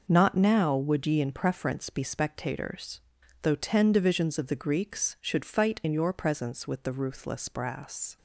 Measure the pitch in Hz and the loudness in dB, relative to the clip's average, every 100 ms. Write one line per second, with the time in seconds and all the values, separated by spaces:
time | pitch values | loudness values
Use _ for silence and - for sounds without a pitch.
0 | - 170 196 - 202 220 165 135 143 151 | 4 6 6 4 4 6 4 2 2 0
1 | 151 156 139 135 185 180 139 - - - | 2 2 0 0 -2 0 -4 -4 -6 -6
2 | 135 - 151 - - - - - - - | -6 -4 -4 -4 -6 -4 -6 -10 -14 -18
3 | _ _ _ _ 160 147 - 214 214 208 | _ _ _ _ 0 0 2 4 6 6
4 | 185 175 165 147 135 - 156 147 202 - | 4 2 0 -2 -4 -4 0 -2 -2 -6
5 | - - - 151 - - 214 220 160 151 | -6 -6 -4 -4 -2 0 0 0 -2 0
6 | 170 185 160 147 120 117 - 135 - 131 | 0 0 -2 -2 -6 -8 -8 -6 -6 -4
7 | 135 131 - 113 - - 123 135 - - | -6 -6 -8 -8 -8 -6 -6 -8 -12 -10
8 | - - | -12 -10